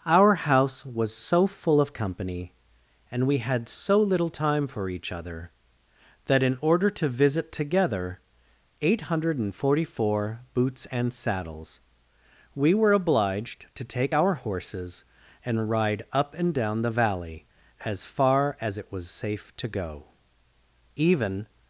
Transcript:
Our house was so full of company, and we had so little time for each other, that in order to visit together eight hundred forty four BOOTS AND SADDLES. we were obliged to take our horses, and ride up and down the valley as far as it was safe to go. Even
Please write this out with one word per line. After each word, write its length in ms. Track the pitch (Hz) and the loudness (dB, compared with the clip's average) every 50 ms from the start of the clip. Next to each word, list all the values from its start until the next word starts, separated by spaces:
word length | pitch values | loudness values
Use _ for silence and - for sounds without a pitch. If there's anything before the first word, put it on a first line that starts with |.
| _ | _
Our 280 | 165 160 180 202 214 196 | 4 6 6 8 6 4
house 500 | 165 - 147 135 131 135 135 - - - | 2 2 4 4 4 4 2 -2 -8 -10
was 320 | 135 120 113 113 107 - | -6 -2 0 0 0 -2
so 300 | - - - 175 175 190 | -6 -2 2 4 4 4
full 340 | 190 - - - 170 151 147 | 2 0 -4 0 2 4 4
of 140 | 143 - - | 4 2 -2
company, 600 | - 110 95 90 - 95 92 90 87 90 - _ _ _ _ _ _ _ _ _ _ _ _ | -4 -4 -4 -4 -4 -6 -6 -6 -6 -8 -10 _ _ _ _ _ _ _ _ _ _ _ _
and 160 | 123 123 131 | -4 -2 0
we 100 | 135 143 | 2 0
had 320 | 131 113 127 131 120 117 - | 0 0 -2 -2 -2 -2 -6
so 300 | - - - - 196 214 | -8 -6 0 2 4 4
little 300 | 214 202 190 175 170 165 | 4 2 2 0 0 -2
time 360 | - - 156 151 147 147 143 | -2 -2 -2 0 0 0 -2
for 240 | 131 - 110 95 95 | -2 -4 -4 -4 -4
each 240 | 90 87 - - | -4 -6 -8 -8
other, 400 | 90 87 85 87 82 82 85 - _ _ _ _ _ _ _ _ _ _ _ _ _ _ _ | -8 -8 -8 -10 -10 -10 -12 -14 _ _ _ _ _ _ _ _ _ _ _ _ _ _ _
that 160 | - 135 131 | 0 2 2
in 160 | 131 127 131 127 | 2 2 0 0
order 280 | 156 156 165 175 190 208 | 2 2 2 4 2 0
to 160 | 202 - 165 139 | 0 0 -2 -2
visit 420 | 123 120 143 143 139 160 156 - | 2 2 2 2 4 0 -4 -4
together 680 | - - 151 143 170 190 190 143 110 92 90 90 90 - _ _ _ _ _ _ _ _ _ _ _ _ | -6 -6 -4 -2 0 0 0 0 0 -2 -4 -6 -8 -12 _ _ _ _ _ _ _ _ _ _ _ _
eight 220 | 147 160 226 214 | 0 0 0 0
hundred 520 | 151 - 170 156 156 165 156 135 110 101 95 | -2 -4 -4 -2 0 -2 -2 0 -2 -4 -4
forty 480 | - - 139 143 156 165 - _ - | -2 2 2 2 2 0 -4 _ -2
four 380 | 113 104 107 107 104 107 113 117 123 _ _ | 0 0 0 0 -2 -4 -6 -10 -14 _ _
BOOTS 340 | 127 127 135 131 - - - | 0 0 0 -2 -8 -10 -6
AND 200 | 131 123 123 123 | -4 -2 -2 -2
SADDLES. 680 | 117 - - 123 98 92 87 80 80 78 80 - - - _ _ _ _ _ _ _ _ _ _ _ _ _ _ _ | -2 -2 -2 -2 -2 -2 -4 -8 -10 -12 -12 -14 -16 -18 _ _ _ _ _ _ _ _ _ _ _ _ _ _ _
we 200 | 143 139 156 190 | 0 2 2 4
were 180 | 220 220 208 | 4 4 4
obliged 760 | 202 202 175 165 147 113 101 98 95 101 117 - - _ - _ _ | 4 4 4 4 4 4 4 2 0 -2 -4 -6 -12 _ -18 _ _
to 80 | - | -14
take 320 | 123 - - 123 127 127 | -12 -6 -2 -2 -2 0
our 220 | 160 147 170 196 180 | 2 2 2 2 0
horses, 720 | 131 - 113 98 90 - - - 95 90 90 - - - _ _ _ _ - - _ _ | -2 -4 -4 -4 -4 -4 -6 -8 -8 -8 -8 -10 -14 -16 _ _ _ _ -20 -20 _ _
and 240 | 120 113 113 110 107 | -4 -2 -2 0 0
ride 320 | 113 110 110 107 107 104 - _ | 0 2 2 0 0 -2 -6 _
up 220 | - 135 147 - - | -2 -2 -2 -2 -4
and 200 | - 175 175 156 | -2 -2 0 0
down 280 | 135 113 107 107 113 | 0 -2 0 0 0
the 80 | 113 120 | -2 0
valley 560 | 110 120 117 107 98 90 87 82 80 80 _ _ _ _ _ _ _ _ | 2 2 2 2 0 -2 -6 -10 -12 -14 _ _ _ _ _ _ _ _
as 220 | - 113 104 92 - | -6 -6 -6 -6 -8
far 540 | - - - 139 131 135 139 143 143 - - | -10 -2 2 2 4 4 2 0 -2 -4 -4
as 160 | 117 110 95 | -6 -6 -6
it 160 | 104 95 _ | -6 -10 _
was 180 | 98 92 87 87 | -8 -8 -8 -8
safe 460 | - - - 104 107 104 - - _ | -8 -6 -4 -6 -6 -6 -8 -14 _
to 120 | - - 110 | -10 -10 -6
go. 400 | 101 101 87 80 76 73 - _ _ _ _ _ _ _ _ _ _ _ _ _ _ _ _ _ _ | -4 -4 -6 -6 -8 -12 -16 _ _ _ _ _ _ _ _ _ _ _ _ _ _ _ _ _ _
Even 520 | - 156 175 185 143 117 98 95 98 104 _ _ _ _ | 0 2 2 4 2 2 -2 -2 -6 -8 _ _ _ _